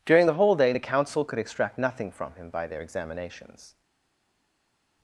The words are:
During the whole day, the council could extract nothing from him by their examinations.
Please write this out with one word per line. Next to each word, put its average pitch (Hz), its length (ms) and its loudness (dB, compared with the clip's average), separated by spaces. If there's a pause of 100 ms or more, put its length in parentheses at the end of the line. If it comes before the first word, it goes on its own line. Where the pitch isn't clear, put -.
During 170 220 6
the 160 80 4
whole 196 240 4
day, 131 160 4
the 127 100 0
council 143 440 -2
could 123 160 -6
extract - 400 -4
nothing 120 320 -4
from 80 240 -10
him 85 160 -16
by 85 160 -6
their 80 160 -10
examinations. 87 920 -12 (1300)